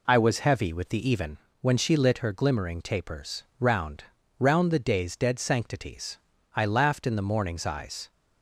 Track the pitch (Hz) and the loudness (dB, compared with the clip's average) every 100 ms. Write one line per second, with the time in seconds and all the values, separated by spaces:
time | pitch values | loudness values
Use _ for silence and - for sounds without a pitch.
0 | - 123 113 - 147 131 90 82 90 110 | 4 6 6 2 2 2 0 -4 -4 -2
1 | 120 113 80 76 _ _ 127 123 - 156 | 0 -2 -2 -8 _ _ 0 2 2 4
2 | 127 123 113 95 135 120 87 85 - 113 | 4 2 -4 0 0 0 -2 -6 -4 -6
3 | - 78 - - _ _ 123 107 78 73 | -6 -12 -10 -12 _ _ 0 2 -2 -10
4 | - _ _ _ 127 160 180 160 123 98 | -20 _ _ _ 4 4 2 0 0 0
5 | 87 - 123 123 - 131 - - - - | -2 -2 -2 -2 -2 -2 -2 -10 -12 -12
6 | - - _ _ _ - 107 113 143 143 | -14 -14 _ _ _ -2 0 2 2 0
7 | 131 107 98 107 92 85 92 73 71 - | -2 -2 0 0 -2 -4 -6 -6 -10 -14
8 | - _ _ _ | -16 _ _ _